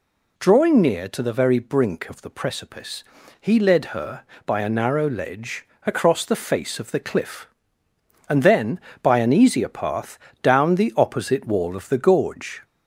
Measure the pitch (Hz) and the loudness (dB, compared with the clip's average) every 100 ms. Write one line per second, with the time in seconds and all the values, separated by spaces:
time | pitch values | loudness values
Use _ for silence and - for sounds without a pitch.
0 | _ _ _ _ 175 226 339 285 156 87 | _ _ _ _ 4 4 6 4 2 -2
1 | 95 - 120 113 131 123 123 139 117 85 | -8 -6 -4 0 2 2 0 0 0 -2
2 | - - - - - - - - - - | -12 -14 -16 -8 -8 -8 -14 -18 -16 -16
3 | _ _ - _ - 226 196 170 - - | _ _ -20 _ 0 2 4 2 0 -10
4 | 76 120 _ - - 104 104 113 120 147 | -10 -12 _ -14 -4 -2 0 0 0 0
5 | 151 110 85 98 117 - _ _ - - | -2 -4 -8 -10 -12 -14 _ _ -6 2
6 | 170 165 - 220 - 107 - - 113 143 | 2 2 -2 -6 -2 -4 -4 -10 -6 -8
7 | - 190 - - - _ _ _ _ _ | -4 -4 -4 -14 -20 _ _ _ _ _
8 | _ _ - 147 151 208 110 175 - - | _ _ -2 2 4 4 0 -6 -12 -2
9 | - 123 117 160 254 127 95 - 80 85 | 2 4 4 4 4 2 -4 -6 -6 -6
10 | - - - _ 139 131 156 180 226 220 | -10 -20 -20 _ 2 2 2 0 0 0
11 | 127 - - 135 113 101 87 92 - 127 | 0 -2 -4 -4 -2 -4 -2 -8 -4 0
12 | 185 185 92 - - - _ _ | 2 2 0 -10 -16 -18 _ _